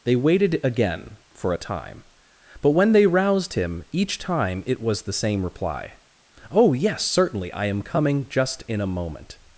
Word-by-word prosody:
They 125 0 +3
waited 165 +8 +3
again 115 -10 -2
for - - -3
a - - 0
time - - -9 0.6
but 145 - +5
when 195 +8 +5
they 205 -1 +8
roused 190 0 +2
him, 85 -1 -4
each 200 +5 -1
time 95 - -2
it 130 -2 -2
was 110 -2 -2
the 100 - -7
same 105 -2 -1
reply. 90 -1 -7 0.6
"Oh, - - +6
yes, 180 +13 0
certainly, 105 - 0
I 105 +1 -3
am 100 0 -3
coming 145 -2 0
just 130 0 -1
in 110 -3 -3
a 100 - -2
moment." 85 -5 -8
130 Hz, 175 wpm, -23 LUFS, -, 0.6 s, they